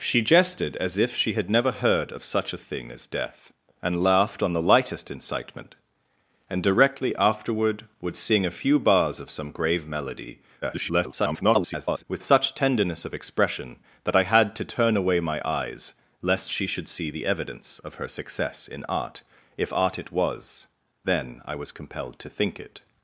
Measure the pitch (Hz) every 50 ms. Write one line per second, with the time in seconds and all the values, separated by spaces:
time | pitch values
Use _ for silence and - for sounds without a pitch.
0 | - - - 120 110 - 156 175 185 - - - 82 73 71 - 90 92 90 98
1 | 113 123 - - - 110 98 110 92 92 107 117 120 131 110 104 123 117 98 85
2 | 73 - - - - - - 101 92 - - 87 - - 76 67 62 58 60 60
3 | - - - 71 62 57 - - - - _ _ _ _ _ _ - 92 87 87
4 | 90 95 95 95 101 110 - - 104 90 85 85 82 92 110 131 127 - 90 76
5 | - - 71 64 - - - 64 60 - _ - - - - _ _ _ _ _
6 | _ _ _ _ _ _ _ _ _ _ 92 92 87 101 95 107 135 139 135 -
7 | 131 123 - - 98 107 107 - - - 113 107 110 110 107 104 - _ _ _
8 | - 87 85 - - - 113 104 92 87 - - - 135 147 143 107 110 98 90
9 | 82 76 71 - 71 - - - 73 73 71 - 82 80 87 87 76 78 76 76
10 | 71 65 62 60 58 60 55 _ _ _ _ _ 76 73 - 85 - - 82 87
11 | 90 - - - 104 - 80 - 95 104 117 107 87 - 82 76 76 - 80 69
12 | - - 92 87 - - 143 131 - - - - 139 135 131 110 98 90 85 -
13 | - 82 - 73 - - _ - 101 90 - - 69 62 62 - _ _ _ _
14 | _ 92 90 95 95 95 110 113 110 104 - - 101 - - - 117 113 110 101
15 | 92 92 90 87 82 80 76 76 - 67 78 71 65 60 58 58 - - - _
16 | _ _ _ _ - 90 92 92 - - - - 101 90 - - 80 - - -
17 | 85 76 71 76 - 92 98 82 78 64 60 57 - - - - - 78 - -
18 | 71 65 - - 73 - - - 82 - - - - - - 71 - - 92 80
19 | 60 53 - - _ _ _ _ _ _ _ - 90 - - 90 95 92 - -
20 | 85 - 87 87 90 76 60 57 - - - - - _ _ _ _ _ _ _
21 | _ 98 92 78 67 62 62 64 - - 76 73 73 - - - 78 71 - 78
22 | 69 62 - _ - - - - 104 95 - - - - _ - _ _ _ _